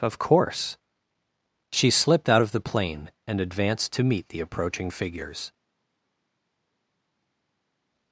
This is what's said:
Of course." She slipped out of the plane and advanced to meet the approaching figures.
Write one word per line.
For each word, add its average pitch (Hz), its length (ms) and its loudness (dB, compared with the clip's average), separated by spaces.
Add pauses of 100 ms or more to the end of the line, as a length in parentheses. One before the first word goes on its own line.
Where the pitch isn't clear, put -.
Of 113 160 -2
course." - 600 2 (920)
She 127 200 4
slipped - 360 2
out 113 140 8
of 113 140 2
the 110 80 0
plane 80 500 -4 (160)
and 101 140 -2
advanced 101 520 -2
to 127 120 0
meet 113 240 0
the 82 120 -8
approaching 87 500 -4
figures. 82 600 -10 (2500)